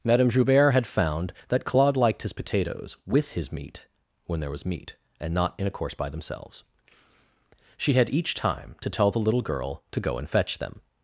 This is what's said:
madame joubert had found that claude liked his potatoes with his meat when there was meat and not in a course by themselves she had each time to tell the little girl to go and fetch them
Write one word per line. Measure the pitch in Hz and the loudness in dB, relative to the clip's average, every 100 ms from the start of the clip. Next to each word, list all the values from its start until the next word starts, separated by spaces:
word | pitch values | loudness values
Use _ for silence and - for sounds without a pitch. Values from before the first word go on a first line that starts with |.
madame | 113 120 127 | 4 4 4
joubert | 123 123 135 143 | 4 4 6 6
had | 131 117 | 4 2
found | - 82 80 87 - _ | 0 0 0 -4 -8 _
that | 127 | -2
claude | - 131 143 | 2 2 4
liked | 135 117 107 | 4 2 2
his | 104 | -6
potatoes | - - 101 87 - - - - | -8 -2 -2 0 -4 -10 -14 0
with | 135 147 | 0 0
his | - 80 | -6 -6
meat | 73 71 - _ _ _ _ - | -8 -10 -16 _ _ _ _ -6
when | 82 | -4
there | 71 | -4
was | 73 | -6
meat | 92 85 - - _ _ | -6 -6 -8 -20 _ _
and | 80 | -2
not | 87 90 - | 0 0 0
in | 98 | -4
a | |
course | - 71 | -2 -6
by | - 71 | -4 -6
themselves | 78 - 50 50 - _ _ _ _ _ _ _ _ _ _ _ - | -6 -8 -10 -12 -18 _ _ _ _ _ _ _ _ _ _ _ -4
she | - | 2
had | 127 120 | 2 2
each | 85 82 | 0 -2
time | - 98 - 57 - | -2 -2 -2 -10 -8
to | - | -6
tell | - 101 | 2 2
the | 113 | 4
little | 107 123 | 0 0
girl | 110 69 65 69 _ | -2 -4 -4 -8 _
to | - | -4
go | 95 62 | -2 -4
and | - | 0
fetch | 104 87 - | 0 0 -6
them | - - _ _ | -10 -12 _ _